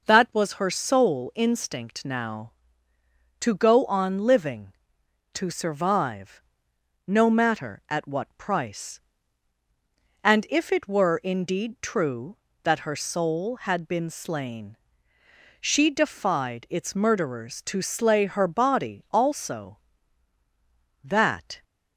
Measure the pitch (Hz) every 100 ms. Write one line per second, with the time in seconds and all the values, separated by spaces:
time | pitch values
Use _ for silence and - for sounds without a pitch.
0 | - 220 247 214 208 - 190 - - 262
1 | 233 135 127 - 233 233 - 135 117 -
2 | 139 127 113 107 113 _ _ _ _ _
3 | _ _ _ _ 240 196 233 233 - 196
4 | 185 190 220 262 151 113 98 _ _ _
5 | _ _ _ - 180 - 170 147 175 202
6 | 139 104 98 - _ _ _ _ _ _
7 | - 214 226 226 233 220 120 98 _ 151
8 | 143 139 113 _ - 190 117 101 - -
9 | _ _ _ _ _ _ _ _ _ _
10 | _ _ 202 214 - 320 - 370 - 202
11 | 180 165 185 185 180 185 226 - - 226
12 | 156 120 135 220 _ _ 165 156 - 143
13 | - 175 165 160 202 247 - 175 160 175
14 | 165 - - 156 127 113 104 113 _ _
15 | _ _ _ _ _ _ - - 311 285
16 | 302 - 202 156 127 117 - 175 - 196
17 | 220 214 147 120 113 - - 190 - -
18 | 226 214 202 202 185 165 262 262 123 101
19 | _ 208 269 294 - 117 98 104 _ _
20 | _ _ _ _ _ _ _ _ _ _
21 | 135 202 196 87 _ - _ _ _